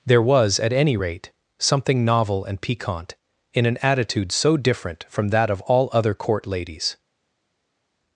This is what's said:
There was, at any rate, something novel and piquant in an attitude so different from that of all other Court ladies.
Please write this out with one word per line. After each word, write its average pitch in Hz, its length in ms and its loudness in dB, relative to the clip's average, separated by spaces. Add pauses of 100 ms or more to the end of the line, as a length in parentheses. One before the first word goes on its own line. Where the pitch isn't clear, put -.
There 123 160 6
was, 113 380 2
at 113 140 0
any 139 240 2
rate, 87 360 -6 (280)
something 131 460 0
novel 110 400 0
and 98 160 -8
piquant 90 540 -6 (380)
in 120 120 2
an 117 180 0
attitude 120 480 0
so 160 260 2
different 117 520 -2
from 107 200 -2
that 110 220 2
of 98 120 -2
all 127 280 2
other 110 240 2
Court - 320 -2
ladies. 87 500 -6 (1200)